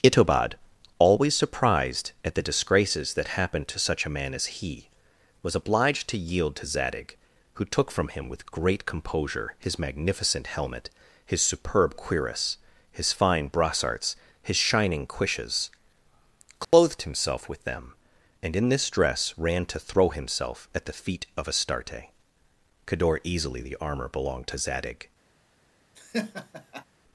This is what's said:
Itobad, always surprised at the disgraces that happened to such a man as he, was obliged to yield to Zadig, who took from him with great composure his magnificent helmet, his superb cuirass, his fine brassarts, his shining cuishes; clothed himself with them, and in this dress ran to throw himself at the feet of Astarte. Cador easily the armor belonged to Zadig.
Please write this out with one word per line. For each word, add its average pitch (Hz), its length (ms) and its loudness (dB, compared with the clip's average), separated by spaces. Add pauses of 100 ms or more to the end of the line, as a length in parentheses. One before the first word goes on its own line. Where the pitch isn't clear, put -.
Itobad, 78 500 6 (440)
always 110 380 6
surprised 71 760 0 (120)
at 87 80 -2
the - 80 0
disgraces 95 720 2
that - 260 -4
happened 85 280 -2
to - 100 -8
such - 260 -2
a 78 80 -4
man 69 220 -4
as - 140 -4
he, 107 380 -8 (580)
was 85 100 -2
obliged 117 540 0
to 117 100 -4
yield 85 380 -2
to - 100 -12
Zadig, 71 520 -6 (360)
who 101 120 -2
took - 260 0
from 78 160 -2
him 65 240 -8
with - 200 -12
great 92 360 0
composure 73 760 -4
his - 180 -4
magnificent 76 680 -2
helmet, 65 420 -6 (380)
his 90 140 -2
superb - 560 2
cuirass, - 640 -2 (340)
his - 180 -2
fine 85 380 4
brassarts, - 680 0 (260)
his 98 140 -4
shining 90 500 2
cuishes; - 640 -4 (920)
clothed 165 420 6
himself - 460 -4
with - 160 -10
them, - 300 -8 (460)
and 85 140 -4
in 113 140 2
this 135 200 2
dress 71 480 2
ran 85 280 0
to - 160 -8
throw 92 300 4
himself - 640 -8
at - 120 -6
the 76 80 -8
feet - 340 -6 (100)
of 76 120 -6
Astarte. - 580 -4 (800)
Cador 82 380 2
easily 76 360 -2
the 65 200 -10
armor 71 260 -4
belonged 65 400 -4
to - 140 -8
Zadig. - 500 -6 (2000)